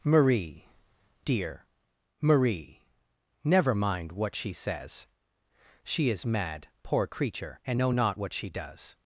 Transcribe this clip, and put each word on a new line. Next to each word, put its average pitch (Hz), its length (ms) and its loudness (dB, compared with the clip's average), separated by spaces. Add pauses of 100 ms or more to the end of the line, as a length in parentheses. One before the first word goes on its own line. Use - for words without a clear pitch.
Marie! 131 600 4 (600)
dear 90 420 -2 (540)
Marie! 120 600 2 (640)
never 147 320 4
mind 92 360 0
what 101 240 -4
she - 160 -6
says. - 540 -6 (800)
She 143 260 0
is 107 160 -2
mad, 92 420 -2 (140)
poor 117 240 0
creature, - 640 -6
and 120 120 0
know 127 140 2
not 110 300 0
what 98 160 -4
she - 160 -6
does!" 73 480 -10 (160)